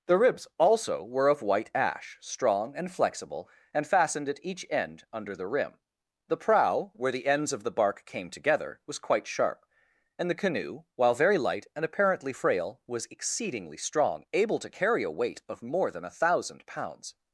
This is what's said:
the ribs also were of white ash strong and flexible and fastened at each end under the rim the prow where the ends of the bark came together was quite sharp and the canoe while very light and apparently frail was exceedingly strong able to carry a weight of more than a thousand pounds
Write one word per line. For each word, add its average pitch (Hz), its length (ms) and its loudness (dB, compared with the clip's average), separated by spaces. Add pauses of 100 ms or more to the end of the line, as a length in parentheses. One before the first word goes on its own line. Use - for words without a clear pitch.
the 175 100 6
ribs 233 300 4 (100)
also 160 460 4
were 131 260 2
of 143 140 2
white 101 300 2
ash - 480 -2
strong 113 520 0
and 175 160 -6
flexible 90 600 -2 (240)
and 147 120 0
fastened 156 420 2
at 143 140 -6
each 180 280 -8
end 82 420 -4
under 101 240 -8
the 92 120 -8
rim 117 260 -4 (540)
the 160 100 -2
prow 160 560 2
where 123 180 -2
the 127 140 -4
ends 143 260 0
of 107 120 -8
the 113 80 -2
bark 101 340 0
came 92 240 -10
together - 560 -2
was 143 120 -10
quite - 280 0
sharp - 400 -2 (520)
and 175 120 -2
the 170 100 -4
canoe 123 440 -4 (120)
while 120 180 4
very 170 240 4
light 101 280 -2 (100)
and 151 80 -4
apparently 160 480 0
frail 107 540 0
was 120 240 -6
exceedingly 110 680 -6
strong 101 540 0
able 196 280 2
to - 100 -10
carry 196 320 0
a 87 80 -2
weight 90 380 -4
of 101 140 -10
more 135 280 -2
than 85 140 -10
a 87 120 -12
thousand 160 500 0
pounds - 480 -10 (200)